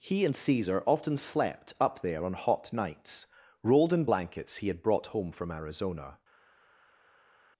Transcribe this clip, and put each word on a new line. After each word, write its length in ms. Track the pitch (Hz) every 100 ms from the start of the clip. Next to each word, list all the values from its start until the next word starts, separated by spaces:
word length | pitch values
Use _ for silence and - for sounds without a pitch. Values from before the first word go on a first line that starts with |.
He 220 | - 190
and 100 | 180
Caesar 480 | 131 - 127 92 95 -
often 280 | 151 156
slept 600 | 143 - 151 110 - - -
up 220 | 135 -
there 240 | 90 80
on 80 | 90
hot 400 | - - - -
nights, 540 | 117 95 76 - - - - - _
rolled 320 | 110 139 165
in 120 | 175
blankets 600 | 131 95 90 - - -
he 60 | 101
had 120 | 87
brought 260 | 110 104 -
home 260 | 110 90
from 180 | - 85
Arizona. 680 | 80 78 76 98 80 69 69 _ _ _ _ _ _ _ _ _ _ _ _ _